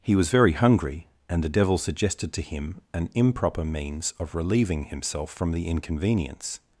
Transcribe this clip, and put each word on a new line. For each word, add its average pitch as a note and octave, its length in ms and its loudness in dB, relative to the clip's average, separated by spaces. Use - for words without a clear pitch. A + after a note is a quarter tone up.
He G#2 140 2
was F2+ 140 4
very A#2+ 240 6
hungry, E2+ 540 2
and E2+ 140 0
the D#2 60 -2
devil F#2+ 280 2
suggested F2 560 -4
to - 80 -6
him D#2 400 -8
an E2+ 200 -4
improper A#2 500 0
means D2+ 560 -6
of E2 140 -6
relieving F2 520 0
himself D2 460 -8
from E2+ 200 -4
the E2+ 160 -4
inconvenience. E2 920 -4